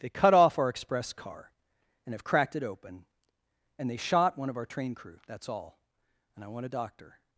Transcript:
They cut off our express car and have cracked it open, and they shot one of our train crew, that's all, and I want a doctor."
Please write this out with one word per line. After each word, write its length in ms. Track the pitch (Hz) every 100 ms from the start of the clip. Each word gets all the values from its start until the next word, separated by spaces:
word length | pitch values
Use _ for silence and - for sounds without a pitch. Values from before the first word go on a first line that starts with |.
They 80 | 123
cut 240 | - 196
off 240 | 190 170 -
our 100 | 131
express 460 | - - 127 120
car 380 | - 98 78 - _ _ _ _ _ -
and 60 |
have 100 | 110
cracked 320 | - 156 135
it 80 | 156
open, 420 | 123 95 95 92 _ _ _ _ _ _ _ -
and 140 | 123
they 60 | 120
shot 420 | - 175 180 139
one 100 | 135
of 80 | 120
our 80 |
train 300 | 117 - 131
crew, 240 | 120 90 82 -
that's 220 | 107 -
all, 320 | 107 82 _ _ _ _ _ _ -
and 80 |
I 40 | 104
want 160 | 117
a 40 | 123
doctor." 500 | 127 110 _ 76 _ _